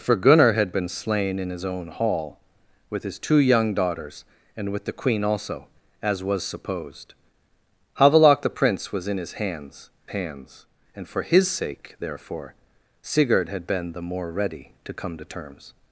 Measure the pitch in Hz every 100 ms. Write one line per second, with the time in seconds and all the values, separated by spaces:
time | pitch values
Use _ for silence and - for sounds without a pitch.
0 | - 107 110 160 123 107 98 95 90 -
1 | - 107 98 95 92 90 92 92 85 -
2 | 113 87 76 - _ _ _ _ _ 104
3 | 101 - - 156 131 120 110 101 90 80
4 | 76 - _ _ _ - 101 101 - -
5 | 135 107 104 104 - 80 - _ _ _
6 | 107 95 95 98 - 92 - 92 76 -
7 | - _ _ _ _ _ _ _ _ -
8 | 143 156 156 143 127 - 131 98 - 98
9 | 92 98 85 - 104 80 69 - - _
10 | - 101 87 69 67 - _ _ _ -
11 | 92 98 - 170 190 - 78 69 - -
12 | 82 73 - 85 71 _ _ _ _ _
13 | - - 131 104 82 95 85 95 87 85
14 | 87 90 85 87 101 78 - _ - -
15 | 92 80 78 90 73 65 - _ _